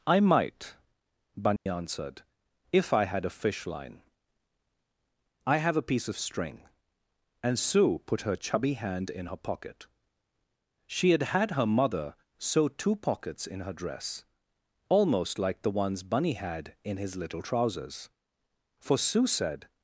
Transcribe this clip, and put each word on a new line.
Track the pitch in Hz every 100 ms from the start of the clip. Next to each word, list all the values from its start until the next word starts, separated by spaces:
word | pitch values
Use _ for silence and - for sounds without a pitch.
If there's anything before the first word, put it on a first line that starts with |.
| -
"I | 185
might," | 202 151 80 _ - - _ _ _ _ _ -
Bunny | 104 104 98
answered, | 87 85 - 71 - _ _ _ _ _
"if | 185 -
I | 117
had | 95 95
a | 90
fish | - 107 - 95
line." | 76 67 58 _ _ _ _ _ _ _ _ _ _ _ _ _ _
"I | - 151
have | 165 156
a | -
piece | 123 -
of | -
string," | - - 82 - - _ _ _ _ _ _ _
and | 120 123
Sue | - 196 170 80
put | - 113
her | 110
chubby | 90 - - 135
hand | 135 104 92 95
in | -
her | 87
pocket. | 92 - 92 - - - _ _ _ _ _ _ _ _ _ _
She | - 185
had | 165 135
had | 185 214
her | 139 110
mother | 110 135 90 73 - _ _
sew | - 156 147
two | - 196 208
pockets | - 110 87 76 80
in | 92
her | 92
dress, | 80 87 65 - - _ _ _ _ _ _ _
almost | 190 196 101 87 -
like | 95 -
the | 110
ones | 101 98 95
Bunny | 92 113 170
had | 113 95 80 78 -
in | 104 98
his | 98
little | 92 82 82
trousers. | - 120 120 87 69 - - _ _ _ _ _ _ _
For | - 139
Sue | - 220 254
said | - 85 71 - _